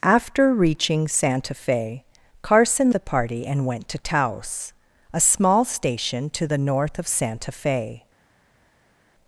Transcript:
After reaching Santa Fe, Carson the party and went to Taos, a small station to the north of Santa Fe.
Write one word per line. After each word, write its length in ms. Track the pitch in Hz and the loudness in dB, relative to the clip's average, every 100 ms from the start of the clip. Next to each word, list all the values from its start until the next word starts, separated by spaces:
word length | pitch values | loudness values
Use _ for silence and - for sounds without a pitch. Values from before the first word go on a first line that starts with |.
After 480 | 185 233 - - 269 | 4 2 2 2 4
reaching 560 | 240 170 156 - 156 156 | 4 2 2 0 0 0
Santa 460 | - 147 131 - | 0 0 0 -4
Fe, 500 | 135 - 120 110 123 _ _ _ - | -6 -2 -2 -2 -8 _ _ _ -18
Carson 480 | - 214 233 - 262 | 2 4 4 4 2
the 80 | 202 | 2
party 440 | - 135 117 117 | 0 -2 -2 -6
and 220 | 123 139 127 | -2 -2 -2
went 220 | 117 - | -4 -8
to 100 | - | -10
Taos, 720 | - 156 127 104 - - - _ _ _ _ | -2 0 0 -4 -10 -10 -12 _ _ _ _
a 80 | 170 | 0
small 440 | - - 190 202 | 0 4 4 4
station 680 | 247 - 147 117 - 123 147 | 2 -2 -2 -2 -4 -4 -6
to 160 | - | -4
the 140 | 160 147 | -2 0
north 400 | 139 135 147 - | 0 0 -2 -4
of 80 | 170 | -6
Santa 440 | - 117 113 - | -4 -4 -4 -10
Fe. 540 | - 151 131 110 117 _ _ _ _ _ _ _ _ _ _ _ _ | -6 -2 -2 -4 -12 _ _ _ _ _ _ _ _ _ _ _ _